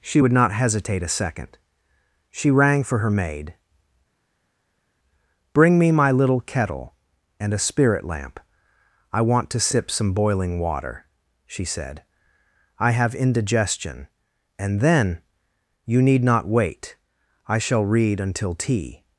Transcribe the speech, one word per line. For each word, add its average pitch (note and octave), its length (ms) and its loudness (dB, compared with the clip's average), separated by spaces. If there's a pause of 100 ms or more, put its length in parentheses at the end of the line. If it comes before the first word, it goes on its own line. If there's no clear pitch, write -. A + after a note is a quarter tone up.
She - 180 0
would B2+ 160 4
not B2 200 4
hesitate G#2+ 500 -2
a E2+ 60 -6
second. D#2 500 -8 (720)
She - 180 -2
rang C#3 340 4
for B2+ 160 -2
her G#2+ 120 0
maid. D#2+ 440 -4 (2000)
"Bring E3+ 260 6
me E3 120 4
my C#3+ 200 4
little C3 300 2
kettle D2+ 540 -6 (440)
and G#2 140 -2
a G#2 60 -2
spirit A#2 460 0
lamp. D2 340 -10 (760)
I G#2+ 80 0
want A#2+ 300 0
to B2 80 -4
sip - 300 -2
some G2+ 240 -2
boiling F#2+ 460 0
water," C#2+ 480 -6 (400)
she - 180 -8
said. D2 380 -10 (760)
"I A#2 120 2
have A#2+ 240 0
indigestion. G#2+ 920 -2 (520)
And G2+ 220 -2
then B2 400 2 (640)
you A#2+ 160 2
need C3 220 4
not A#2+ 240 2
wait G#2+ 500 -2 (500)
I G#2+ 100 0
shall A2 280 0
read G#2 360 2
until F#2+ 340 -4
tea." E2 500 -6 (140)